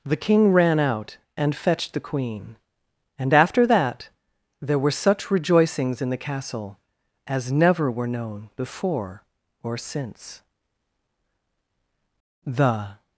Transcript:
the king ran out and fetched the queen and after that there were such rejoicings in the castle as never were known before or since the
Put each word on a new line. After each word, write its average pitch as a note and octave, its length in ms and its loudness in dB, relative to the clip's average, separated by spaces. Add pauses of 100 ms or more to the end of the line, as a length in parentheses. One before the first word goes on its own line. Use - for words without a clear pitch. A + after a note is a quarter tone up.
the C#3+ 140 -2
king G#3+ 340 4
ran E3+ 280 4
out A#2+ 380 -2 (180)
and D3 200 -2
fetched - 380 -2
the D3+ 60 -4
queen A2+ 560 -8 (640)
and C3+ 160 0
after F3 340 6
that E3+ 420 0 (520)
there C#3+ 180 0
were C#3 120 2
such - 380 0
rejoicings E3 720 2
in C3 80 -2
the B2+ 80 -4
castle B2 640 -8 (480)
as B2+ 240 -4
never D#3+ 400 2
were A#2+ 160 -4
known A2 480 -8
before B2+ 680 -6 (380)
or A#2 160 -6
since - 640 -10 (2000)
the A#2 540 -2 (180)